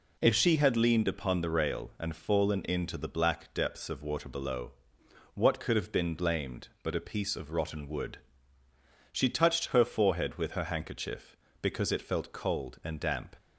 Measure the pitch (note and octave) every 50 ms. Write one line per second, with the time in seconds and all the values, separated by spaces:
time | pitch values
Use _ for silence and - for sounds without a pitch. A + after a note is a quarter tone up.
0 | _ _ _ _ B2 A#2 A2 - - F3 E3 C#3+ D3 C#3 A#2+ A2+ A#2 A#2+ A#2 A2+
1 | G#2+ G2 - - - G2 F#2 F2+ E2 E2 D#2+ D#2+ D2+ D2 B1+ A1+ A1+ A1+ - -
2 | - E2 D#2+ - - - G#2 G2+ G2+ G2+ G2+ G2 - - F2+ F2+ F2 E2+ - D2+
3 | C#2+ D2 - E2 E2 E2 E2 - - - _ E2+ D#2 C#2+ - - - - D#2 C#2+
4 | D2 D2 D2 D2 - C2+ C2 C#2 C#2 C2+ B1+ B1+ A#1+ A1+ - _ _ _ _ _
5 | _ _ - - - _ _ G2 G#2 C3 C3 - - - A2+ A2 F2+ - - F#2
6 | E2+ E2+ E2 D#2 F2 E2+ E2 D#2 C#2+ C2 B1 A#1 - - _ _ _ E2 D#2 E2
7 | - - - G#2+ G2+ - - - D#2+ D2 D#2+ E2 D#2 - - D#2 D2 C#2 D2+ C#2+
8 | B1+ A1+ - - _ _ _ _ _ _ _ _ _ _ _ _ _ _ _ _
9 | _ _ - - B2+ B2 - - D#3+ E3+ - - - - - B2 A#2 - - -
10 | G#2+ G2 F2 E2+ D#2 C2+ - - E2 D#2 - F#2 E2+ - F2 D#2+ D#2+ - D2+ -
11 | - - - - - - - _ _ _ _ _ - G2 - - G#2 - G2 D#2
12 | - - F#2 E2+ D2+ - - - - F#2+ F2 D2+ C2+ B1+ - - - E2 D#2+ D2+
13 | - D#2+ C#2+ B1+ - - - - _ _ _